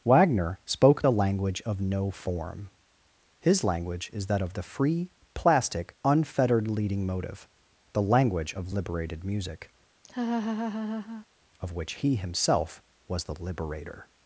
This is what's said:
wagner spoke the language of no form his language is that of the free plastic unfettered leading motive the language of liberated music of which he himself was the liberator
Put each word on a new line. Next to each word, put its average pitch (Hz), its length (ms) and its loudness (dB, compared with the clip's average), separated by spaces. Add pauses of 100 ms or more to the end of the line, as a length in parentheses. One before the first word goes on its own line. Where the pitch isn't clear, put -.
wagner 120 600 4
spoke - 380 4
the 135 100 4
language 98 540 0
of 98 160 -4
no 98 280 0
form 87 600 -6 (720)
his 190 240 2
language 87 480 -2
is 98 140 -6
that 101 140 2
of 90 120 -4
the 95 100 -6
free 165 480 -2 (240)
plastic - 580 2 (120)
unfettered 127 640 2
leading 101 360 -2
motive 90 420 -6 (480)
the 107 80 2
language 101 520 2
of 92 220 -8
liberated 85 500 -4
music 95 460 -6 (1900)
of 90 100 -6
which 85 220 -6
he 139 220 0
himself 92 680 -2 (260)
was 90 180 -4
the 80 140 -8
liberator 80 680 -8 (180)